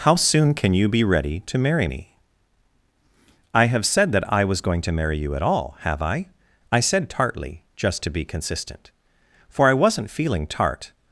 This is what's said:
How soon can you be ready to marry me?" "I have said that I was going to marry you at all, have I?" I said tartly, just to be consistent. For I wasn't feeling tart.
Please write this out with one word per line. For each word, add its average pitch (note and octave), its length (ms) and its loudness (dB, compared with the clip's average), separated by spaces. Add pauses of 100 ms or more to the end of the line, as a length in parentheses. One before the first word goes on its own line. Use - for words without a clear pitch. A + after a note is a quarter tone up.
How D#3 140 4
soon - 400 2
can F#2+ 180 2
you G2+ 160 4
be A2+ 140 2
ready D#2+ 380 0
to - 180 -4
marry C3+ 280 0
me?" C2+ 300 -6 (1400)
"I A#2 140 4
have A#2 180 0
said F#3+ 280 2
that G2 200 0
I G2+ 120 2
was G2 160 0
going F2 220 0
to F2 100 -2
marry D#2 260 0
you D2 160 -4
at C#2+ 80 -4
all, A#2 380 -2
have D2+ 200 -4
I?" F#2+ 280 -4 (420)
I A#2+ 80 2
said F3 320 0
tartly, D2+ 540 -4 (100)
just - 300 -2
to F2 60 -2
be D#2 140 -4
consistent. - 680 -8 (580)
For C#3 180 4
I C3+ 60 6
wasn't C3+ 340 0
feeling A2 380 -2
tart. - 460 -2 (200)